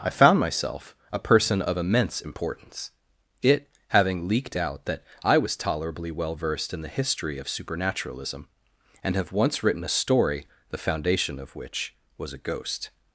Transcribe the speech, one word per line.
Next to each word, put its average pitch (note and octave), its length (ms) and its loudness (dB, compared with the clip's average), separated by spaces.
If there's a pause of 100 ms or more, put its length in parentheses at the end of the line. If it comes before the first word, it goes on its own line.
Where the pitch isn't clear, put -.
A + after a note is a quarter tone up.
I F#2+ 60 0
found E3 300 8
myself C#2+ 560 -4 (160)
a - 80 -2
person G#2 420 4
of F2 160 0
immense F#2+ 440 0
importance, - 720 -8 (500)
it C#3 280 4 (180)
having F#2 400 2
leaked A#2 260 0
out D#2 300 -4
that D#2+ 180 -4 (220)
I B2 140 6
was A#2 180 0
tolerably E2 540 -4
well D#2+ 240 -4
versed D#2 400 -4
in D#2+ 80 -6
the D#2 100 -10
history D#2 460 -2
of C2+ 100 -6
supernaturalism, E2 1000 -4 (560)
and F#2 140 -2
have F2+ 160 -2
once A2 320 0
written E2+ 200 2
a E2 40 -6
story D#2 580 2 (240)
the - 60 -4
foundation D#2+ 640 0
of C2+ 160 -12
which - 380 -8 (240)
was D2 160 -6
a - 40 -14
ghost. - 520 -6 (240)